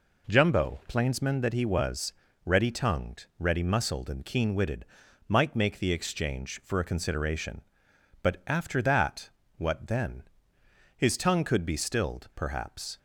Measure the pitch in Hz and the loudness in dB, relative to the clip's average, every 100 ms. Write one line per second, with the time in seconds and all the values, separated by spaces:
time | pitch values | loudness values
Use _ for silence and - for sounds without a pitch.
0 | _ _ - 110 165 104 67 62 - 117 | _ _ 2 6 6 4 0 -4 -4 0
1 | 123 127 135 135 120 117 120 92 67 - | 0 0 -2 0 0 0 0 2 0 -4
2 | - _ _ _ - 92 117 117 123 73 | -8 _ _ _ 2 4 4 0 -2 0
3 | 60 - - _ 87 85 87 113 - 69 | -4 -12 -20 _ 0 2 2 0 0 -4
4 | 64 67 - 127 110 98 90 64 - - | -6 -8 -4 0 0 0 0 -2 -10 -20
5 | - _ - 110 151 120 104 - 92 87 | -20 _ 0 2 2 2 0 0 0 0
6 | - - 76 65 67 - - 95 87 85 | -2 -4 -4 -4 -8 -12 -2 -2 0 -2
7 | - 76 78 78 - - _ _ _ _ | -2 -2 -2 -2 -6 -12 _ _ _ _
8 | _ - 180 180 - 156 - 135 120 139 | _ -2 -2 -2 -4 -4 -2 -2 2 2
9 | 73 - - _ _ - 82 78 87 117 | 2 -2 -20 _ _ -4 -2 -2 -2 -4
10 | 92 62 - _ _ _ _ _ _ _ | -4 -8 -16 _ _ _ _ _ _ _
11 | 131 - 185 175 156 110 85 76 - 120 | 0 2 2 2 2 0 0 -4 -2 -2
12 | 78 60 - - 71 67 - - - - | -2 -6 -14 -8 -6 -6 -8 -10 -12 -12